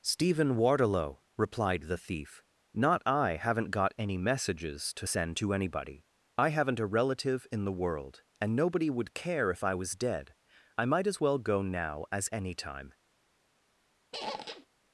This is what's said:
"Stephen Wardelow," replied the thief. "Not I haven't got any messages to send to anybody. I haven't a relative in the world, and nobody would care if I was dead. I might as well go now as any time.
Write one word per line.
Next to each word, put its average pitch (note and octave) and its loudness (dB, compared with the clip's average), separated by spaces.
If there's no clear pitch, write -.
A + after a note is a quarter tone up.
"Stephen D3+ 2
Wardelow," A2 4
replied G2 2
the E2+ -2
thief. - -8
"Not C#3+ 2
I B2+ 2
haven't A2+ 0
got G2 2
any G2+ -2
messages E2+ -2
to - -8
send E2+ -2
to G2+ 0
anybody. D#2 -4
I D3 4
haven't C3+ 2
a A2 0
relative C3 0
in G#2 -2
the G2 0
world, D#2+ -2
and G#2+ 2
nobody E3 2
would A#2+ -2
care D3 0
if F2 -4
I F#2+ 0
was F#2 -4
dead. G2+ -4
I A2+ 2
might E3+ 2
as G3+ -2
well C#3+ 4
go G#2 2
now E2+ -2
as G2 -2
any F#2 -4
time. C#2 -10